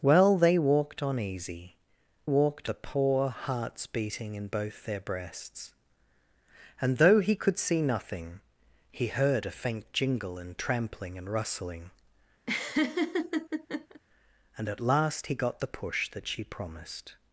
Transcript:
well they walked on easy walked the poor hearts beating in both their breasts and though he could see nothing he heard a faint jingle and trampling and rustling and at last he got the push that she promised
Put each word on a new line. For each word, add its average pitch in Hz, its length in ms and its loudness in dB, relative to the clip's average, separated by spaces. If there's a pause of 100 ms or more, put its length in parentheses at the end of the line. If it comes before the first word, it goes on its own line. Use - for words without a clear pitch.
well 185 340 8
they 170 200 6
walked 147 460 2
on 139 160 -2
easy 90 580 -8 (480)
walked 143 460 2
the 110 80 -2
poor 135 560 0
hearts 120 560 -6
beating 107 480 -4
in 104 140 -6
both 107 360 -4
their 101 160 -4
breasts - 720 -10 (1040)
and 127 200 2
though 196 220 10
he 185 140 2
could - 220 2
see 165 240 0
nothing 98 600 -2 (500)
he 123 160 -2
heard 127 380 2
a 95 60 -4
faint 113 420 -6
jingle 110 440 0
and 90 200 -10
trampling 110 600 -4
and 90 100 -10
rustling 90 640 -4 (2750)
and 110 100 -2
at 104 120 -6
last 147 480 0
he 143 60 -2
got 120 260 -2
the - 80 -2
push - 420 -6
that - 160 -10
she - 160 -6
promised - 720 -10 (180)